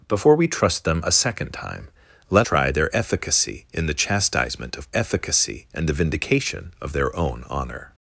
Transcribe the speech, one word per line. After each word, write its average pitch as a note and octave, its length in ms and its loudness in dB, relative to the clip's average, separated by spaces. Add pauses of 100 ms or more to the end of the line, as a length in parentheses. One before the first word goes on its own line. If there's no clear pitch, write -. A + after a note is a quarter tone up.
Before D3 280 6
we E3+ 120 4
trust - 360 0
them E2 200 0
a - 80 0
second - 400 0
time, G1+ 360 -12 (420)
let G#2 180 6
try C#2+ 300 2
their D2+ 240 0
efficacy - 800 -2
in D#2+ 140 -2
the D2+ 80 -2
chastisement - 840 -2
of - 180 -14
efficacy - 800 -2
and D#2+ 140 0
the D2+ 60 0
vindication E2 760 -2 (100)
of C#2+ 100 -8
their C#2 240 -2
own B1+ 320 -2
honor." B1+ 440 -8 (180)